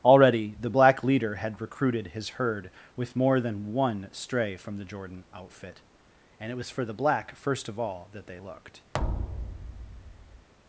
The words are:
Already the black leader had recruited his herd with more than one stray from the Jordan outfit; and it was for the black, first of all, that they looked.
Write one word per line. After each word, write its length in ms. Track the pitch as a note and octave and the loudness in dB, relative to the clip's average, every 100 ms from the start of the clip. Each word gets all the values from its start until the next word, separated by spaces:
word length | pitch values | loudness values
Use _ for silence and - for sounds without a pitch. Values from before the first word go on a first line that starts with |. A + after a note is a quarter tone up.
Already 520 | B2 C3+ C3 A#2 G#2+ G#2 | 10 10 10 6 -4 -6
the 120 | A#2 | -2
black 320 | C3 C3 C3 | 8 8 8
leader 320 | B2 C3+ A2 | 2 2 0
had 260 | G2+ A2 G2+ | -4 -6 -6
recruited 460 | A2 - C3+ A#2 G2+ | -12 -2 0 0 -6
his 220 | A2 G#2 | -10 -10
herd 420 | - B2 G#2 F#2 - - | -4 -2 -2 -10 -20 -16
with 200 | - A#2+ | -8 -6
more 240 | B2 C3 C3 | 2 4 4
than 320 | A#2+ G2+ G#2 | 0 -6 -6
one 360 | A#2 C3+ G#2 F#2+ | -2 0 -2 -8
stray 460 | - - B2+ G#2+ F#2 | -14 -4 -2 -2 -6
from 200 | - G2+ | -10 -12
the 80 | |
Jordan 400 | F#2+ G2+ F#2+ F#2 F2+ | -10 -12 -12 -14 -18
outfit; 520 | F#2+ F#2 - F#2 - _ _ _ _ _ _ | -20 -20 -18 -18 -18 _ _ _ _ _ _
and 120 | A2 | -10
it 40 | |
was 160 | B2 A#2+ | -8 -8
for 140 | - | -6
the 80 | A2+ | -6
black, 420 | G#2+ C#3+ B2 - | 0 2 2 -2
first 340 | - C#3+ C3 - | -6 -2 -2 -4
of 100 | G#2 | -6
all, 300 | A2+ F#2 F2 | -6 -8 -14
that 140 | G#2 | -18
they 140 | F#2 F#2 | -16 -14
looked. 440 | G2 F2+ - - _ - - - - - - - - - - - - - - - _ _ | -14 -16 -20 -20 _ -2 -2 -2 -6 -8 -10 -12 -14 -14 -16 -18 -20 -20 -20 -20 _ _